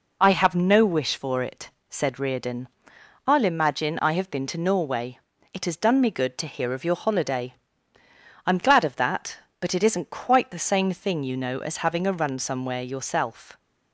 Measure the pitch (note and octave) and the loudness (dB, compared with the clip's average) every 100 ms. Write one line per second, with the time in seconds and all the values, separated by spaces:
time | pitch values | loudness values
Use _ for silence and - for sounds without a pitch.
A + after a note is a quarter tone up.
0 | _ _ G3 F3 F#3 F3 F#3 G#3 A3 E3 | _ _ 4 6 2 2 4 6 6 2
1 | B2 - C3+ B2+ B2+ - - _ _ - | -2 -6 -4 -2 -4 -8 -18 _ _ -4
2 | C#3 B2+ C#3 C3 B2 B2 B2+ _ - - | -4 -2 -4 -2 -4 -8 -10 _ -20 -20
3 | - _ - C#4+ G#3 E3 D#3 C#3 D3+ E3 | -20 _ 2 2 2 2 0 2 -4 0
4 | D#3 E3 F#3+ C#3 C3+ E3 F3 G3 D3 B2 | 0 0 -2 -6 -4 -2 0 0 0 -4
5 | B2 B2+ _ _ _ F#3+ F3+ D#3+ G#3+ C4+ | -6 -12 _ _ _ -8 -6 0 2 4
6 | B3 D#3+ B2+ - D#3 - B2 C3 E3+ F3 | 2 0 -4 -4 -10 -6 -4 -2 -2 -2
7 | - G3+ D3+ B2+ B2+ _ _ _ _ _ | 0 0 -2 -4 -6 _ _ _ _ _
8 | _ _ - - - F#3 B3+ C#4 D3+ - | _ _ -20 -6 -2 0 4 4 4 0
9 | C3 F#3 - - _ _ F3 F3+ G#3+ F#3 | -2 -2 -8 -16 _ _ -4 2 2 0
10 | - - - D#3 - F3 - G3 F#3+ F3 | -6 -10 2 2 2 -8 0 0 0 -2
11 | G3+ E3+ C3 C3 B2+ C3 - - E3 E3+ | -4 -2 -4 -4 -4 -4 -6 -4 -2 0
12 | F#3+ F3+ D3 C3 - B2+ B2+ B2+ B2+ C3 | -2 -2 -2 -4 -6 -4 -4 -6 -6 -8
13 | - E3 B2 - - - _ _ _ | -4 -2 -2 -8 -20 -20 _ _ _